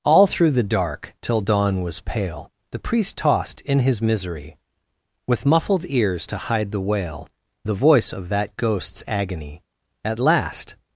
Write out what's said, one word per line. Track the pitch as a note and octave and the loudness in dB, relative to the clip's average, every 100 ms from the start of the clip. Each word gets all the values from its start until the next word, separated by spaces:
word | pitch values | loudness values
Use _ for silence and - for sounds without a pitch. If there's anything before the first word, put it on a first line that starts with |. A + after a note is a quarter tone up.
All | D3 D#3+ | 6 6
through | G3 - E3 | 6 4 2
the | B2+ | 2
dark, | G2+ G2+ E2+ C#2+ - _ | 0 0 -2 -6 -14 _
till | - A2+ | -2 0
dawn | G2 G#2 G2+ F#2+ | 2 2 2 0
was | F2 E2 | -2 -4
pale, | - A2+ F#2 D2+ - _ _ | -4 -2 -4 -6 -12 _ _
The | A#2+ | -10
priest | - A#3+ G3 - | -2 0 0 0
tossed | D3+ G#2+ - - | 2 2 -2 -8
in | - C#3 | 0 2
his | B2+ A2 | 4 2
misery, | A2 G#2+ F#2 D#2+ C#2+ - _ _ _ _ _ _ - | 2 0 -2 -8 -10 -18 _ _ _ _ _ _ -2
With | B2 | 0
muffled | C#3 D#3+ - F#3+ F3 | 2 0 2 -2 0
ears | C3+ G#2 F2 - | 0 0 0 -4
to | G#2 | -8
hide | - A2+ G#2 | -2 -2 0
the | G2+ | -2
wail, | F#2+ G#2 F2 D2 - _ _ _ | -2 -2 -2 -8 -12 _ _ _
The | G#2 | -6
voice | G2+ C#3 C#3 - | 2 4 4 2
of | G2+ F2+ | -6 -2
that | G2+ G#2 - | -2 -2 -2
ghost's | A2+ G2+ - - - | -2 -2 -4 -8 -4
agony. | G#2 F#2+ E2+ D2+ D2+ _ _ _ _ | -4 -2 -6 -8 -14 _ _ _ _
At | G#2+ A2 | -6 0
last | C3+ E3 - - - - _ | 2 2 0 -8 -14 -16 _